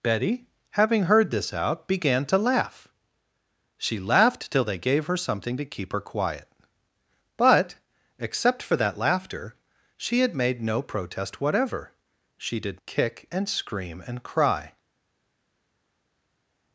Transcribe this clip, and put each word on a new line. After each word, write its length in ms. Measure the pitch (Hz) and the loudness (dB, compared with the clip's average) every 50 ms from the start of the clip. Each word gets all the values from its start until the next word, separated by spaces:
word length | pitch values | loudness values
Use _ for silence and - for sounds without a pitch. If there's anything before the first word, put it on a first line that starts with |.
| - | 2
Betty, 440 | 117 113 110 123 170 240 247 - _ _ _ _ _ | 2 2 2 2 0 -2 -2 -6 _ _ _ _ _
having 320 | - - 214 220 233 220 | 2 2 4 4 4 2
heard 300 | 185 165 208 220 214 147 | 4 4 4 4 4 2
this 220 | 120 104 - - 98 | 0 -4 -4 -2 -2
out, 340 | 85 85 107 156 - _ | -2 0 0 -2 -2 _
began 380 | - 190 185 - 143 123 131 139 | -4 -4 0 2 2 2 2 2
to 100 | 139 196 | 2 2
laugh. 500 | 196 214 240 262 226 - - - - - - _ _ _ _ _ _ _ _ _ _ _ _ _ _ _ _ _ | 2 2 2 2 0 -2 -2 -8 -20 -20 -20 _ _ _ _ _ _ _ _ _ _ _ _ _ _ _ _ _
She 220 | _ - - 117 101 | _ -6 -6 -4 -4
laughed 520 | 92 98 123 170 214 247 - - - - | 0 4 6 6 6 4 4 -2 -12 0
till 140 | - 135 120 | 0 2 2
they 120 | 107 98 | 2 -2
gave 300 | 90 - 127 135 151 147 | -2 0 0 0 2 0
her 100 | 160 180 | -2 -4
something 400 | 175 - - 110 101 - 123 127 | -4 -2 -4 -4 -4 -4 -6 -4
to 80 | 127 147 | -4 -6
keep 260 | 143 - - 95 92 | -8 -6 -8 -6 -4
her 100 | - 101 | -4 -6
quiet. 460 | - - - 107 98 85 78 71 - _ _ _ _ _ _ _ _ _ _ _ _ _ _ _ _ _ _ | -6 -4 -4 -2 -2 -2 -2 -6 -12 _ _ _ _ _ _ _ _ _ _ _ _ _ _ _ _ _ _
But, 380 | - 233 262 208 151 190 - - _ _ _ _ _ _ _ _ | 2 6 6 6 6 4 0 -8 _ _ _ _ _ _ _ _
except 440 | _ 120 113 - - - 247 247 247 | _ -8 -6 -6 2 2 0 0 0
for 140 | - - 175 | -2 -2 0
that 200 | 127 113 101 90 | 2 2 0 0
laughter, 580 | 104 110 135 175 185 185 - - 73 85 113 - _ _ _ _ _ _ _ _ | 0 0 0 0 0 -4 -8 -10 -10 -10 -12 -14 _ _ _ _ _ _ _ _
she 220 | _ - - 240 247 | _ -6 -2 0 2
had 160 | 254 240 185 | 2 0 0
made 260 | 135 123 123 127 120 | 0 0 0 0 0
no 200 | 113 113 107 123 | -2 0 0 -2
protest 580 | - - - 104 90 87 - 98 98 - - - | -2 -2 -4 -4 -4 -4 -6 -6 -6 -6 -6 -4
whatever; 520 | 143 143 165 220 269 226 - 78 71 - _ _ _ _ _ _ _ _ _ | -2 0 0 0 -2 -2 -4 -8 -8 -12 _ _ _ _ _ _ _ _ _
she 220 | _ - - 120 110 | _ -8 -6 -6 -4
did 220 | 101 101 92 - _ | -4 -6 -8 -8 _
"kick 420 | - - - 127 117 - - - _ | -4 0 0 0 0 -2 -10 -16 _
and 160 | - 185 202 - | -4 -4 -4 -4
scream 540 | - - - - 110 98 92 87 80 90 - | -6 -8 -6 -6 -6 -6 -6 -8 -10 -12 -10
and 180 | - 123 123 _ | -10 -10 -10 _
cry." 500 | - - 165 151 127 92 76 80 78 _ _ _ _ _ _ _ _ _ _ _ _ _ _ _ _ _ _ _ _ _ _ _ _ _ _ _ _ _ _ _ _ _ _ _ _ _ _ _ _ | -4 0 2 2 2 2 -2 -6 -12 _ _ _ _ _ _ _ _ _ _ _ _ _ _ _ _ _ _ _ _ _ _ _ _ _ _ _ _ _ _ _ _ _ _ _ _ _ _ _ _